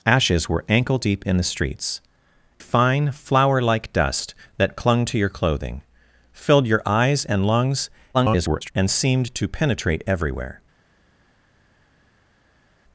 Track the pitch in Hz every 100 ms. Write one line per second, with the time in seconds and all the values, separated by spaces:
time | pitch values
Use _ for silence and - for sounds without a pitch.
0 | - 127 - 85 - 82 - 110 127 131
1 | 104 98 98 92 87 - 69 - - -
2 | _ _ _ _ _ _ - 120 123 135
3 | 147 135 - 135 139 135 120 113 - 90
4 | 71 - - - - - 98 - 120 117
5 | 117 117 101 - 87 73 62 64 _ _
6 | _ _ _ - - 143 120 110 - 107
7 | 127 143 - 101 101 117 127 139 - -
8 | _ 127 123 90 82 78 - - 95 -
9 | 135 127 120 - 98 - 156 104 92 78
10 | - 92 80 64 65 - _ _ _ _
11 | _ _ _ _ _ _ _ _ _ _
12 | _ _ _ _ _ _ _ _ _